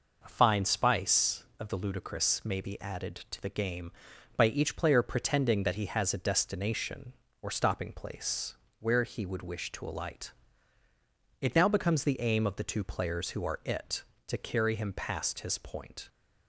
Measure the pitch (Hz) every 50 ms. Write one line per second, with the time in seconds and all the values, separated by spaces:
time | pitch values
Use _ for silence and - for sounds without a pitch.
0 | _ _ _ _ - - - - 123 110 107 104 95 - - - - 123 117 90
1 | 98 - - - - - - - - - _ _ 110 104 - 92 98 101 95 95
2 | - - - 85 - - - - - 110 98 95 92 98 98 - - 98 95 90
3 | 92 95 92 - - _ - - - 98 - - 101 92 87 87 87 85 - -
4 | - - - - - - - - 120 113 - 143 151 - - - - 156 143 123
5 | 120 - - 131 - - - 143 135 120 110 101 95 98 87 101 104 92 - 110
6 | 101 - - 98 - 101 98 - - - 95 92 98 107 113 - - - - 90
7 | 87 123 - - _ _ _ _ - 101 - - - 107 92 - 92 92 - -
8 | - - - - - - - - - - - _ _ _ _ _ 107 113 120 123
9 | 117 - - - 101 90 95 90 - 87 87 82 - - - - - - 85 85
10 | 85 85 - - - - - _ - _ _ _ _ _ _ _ _ _ _ _
11 | _ _ _ _ _ _ _ _ - 127 - 165 175 208 202 202 - 170 165 143
12 | - 147 131 - 123 117 110 110 110 101 95 - 101 - - 107 98 - - -
13 | 90 85 85 85 82 - - 107 87 82 78 - - - 107 - - - - -
14 | - _ _ _ _ - - - - - - 117 110 110 113 101 107 101 92 -
15 | - - 98 82 - - - - - 87 - - - - - 80 - - - -
16 | - - _ _ _ _ _ _ _